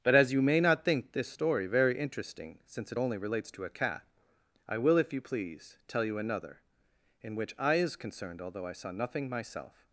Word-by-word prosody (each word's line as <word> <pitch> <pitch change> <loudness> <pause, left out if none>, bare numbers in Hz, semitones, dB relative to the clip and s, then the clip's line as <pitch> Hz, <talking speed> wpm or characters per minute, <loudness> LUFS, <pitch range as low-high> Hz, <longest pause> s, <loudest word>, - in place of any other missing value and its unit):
"But 125 +2 +6
as 140 -1 +9
you 135 - +4
may 145 +4 +6
not 165 -1 +5
think 160 -9 +1
this 130 - -3
story 155 -12 0
very 125 +4 +4
interesting 145 -2 -7
since - - -10
it 120 - -3
only 120 -3 0
relates 105 +2 -4
to - - -9
a - - -7
cat, - - -3 0.6
I 110 - -3
will, 155 +8 +6
if 160 -3 +2
you 135 - -3
please, 85 -9 -7
tell 115 -1 -1
you 110 -1 -3
another, 105 -3 -5 0.6
in 110 -1 -9
which 110 -1 -5
I 145 +4 +4
is 170 -4 +1
concerned, 95 -5 -10
although 90 0 -8
I 90 - -7
saw - - -10
nothing 125 +7 -4
myself." 120 -3 -9
125 Hz, 210 wpm, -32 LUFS, 105-140 Hz, 0.6 s, as